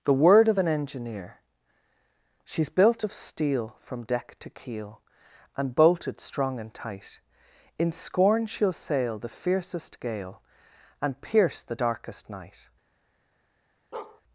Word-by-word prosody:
THE 140 Hz, -, +4 dB
WORD 190 Hz, +11 st, +8 dB
OF 215 Hz, -3 st, +3 dB
AN 185 Hz, -3 st, +2 dB
ENGINEER 125 Hz, -, -5 dB, 1.0 s
"She's 155 Hz, -2 st, -1 dB
built 220 Hz, +4 st, +4 dB
of 215 Hz, -, -3 dB
steel 130 Hz, -8 st, -1 dB
From 120 Hz, -2 st, -10 dB
deck 125 Hz, 0 st, -4 dB
to -, -, -11 dB
keel, 110 Hz, -4 st, -11 dB, 0.6 s
And 135 Hz, -2 st, -3 dB
bolted 165 Hz, +5 st, +4 dB
strong 135 Hz, -3 st, -2 dB
and 110 Hz, 0 st, -12 dB
tight; 100 Hz, -4 st, -10 dB, 0.6 s
In 170 Hz, +1 st, +1 dB
scorn 190 Hz, +6 st, +4 dB
she'll 210 Hz, -4 st, 0 dB
sail 125 Hz, -9 st, -1 dB
The 120 Hz, +2 st, -9 dB
fiercest 180 Hz, 0 st, -2 dB
gale, 105 Hz, -6 st, -8 dB, 0.6 s
And 140 Hz, -3 st, -3 dB
pierce 210 Hz, -5 st, +2 dB
the 120 Hz, -, -8 dB
darkest 120 Hz, -1 st, -4 dB
night. -, -, -15 dB
140 Hz, 125 wpm, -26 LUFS, 120-180 Hz, 1.0 s, WORD